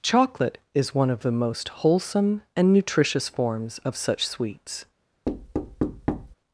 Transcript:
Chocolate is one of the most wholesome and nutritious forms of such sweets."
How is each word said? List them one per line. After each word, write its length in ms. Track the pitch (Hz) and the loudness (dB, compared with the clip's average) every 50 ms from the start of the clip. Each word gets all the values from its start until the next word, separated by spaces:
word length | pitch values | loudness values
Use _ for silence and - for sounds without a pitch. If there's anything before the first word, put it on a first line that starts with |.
| - | -2
Chocolate 540 | - - 247 262 254 - - 131 120 - - _ _ _ | 4 4 4 4 4 2 -2 -2 -2 -2 -8 _ _ _
is 220 | 143 131 - - | -2 -2 0 0
one 160 | 139 135 127 | 0 2 2
of 100 | 127 113 | 0 0
the 100 | - 127 | -2 -2
most 380 | 117 120 120 117 117 - - - | 0 0 -2 -2 -4 -6 -10 -12
wholesome 720 | - - - 156 170 185 - - - 202 202 208 208 208 - _ _ | -10 2 2 4 4 4 0 -2 0 0 2 2 0 -2 -6 _ _
and 180 | 175 180 185 190 | 2 4 6 6
nutritious 560 | 196 190 - - - 143 - - 139 - - | 4 4 2 2 2 2 2 0 -4 -4 -4
forms 480 | - - 123 117 113 110 113 113 - - _ | -4 -2 -2 -2 -2 -4 -6 -8 -10 -6 _
of 100 | 131 - | -6 -6
such 320 | - - - 107 - - | -4 -4 -4 -2 -2 -4
sweets." 580 | - - - 120 107 - - _ - - - - _ _ _ _ _ _ _ _ - - - - - - - - - - - - - - - - - - - - - - _ _ _ | -6 -4 -6 -6 -6 -6 -12 _ -14 -14 -14 -14 _ _ _ _ _ _ _ _ -6 -6 -6 -12 -8 -8 -8 -8 -8 -6 -4 -4 -4 -4 -6 -4 -4 -4 -4 -10 -18 -20 _ _ _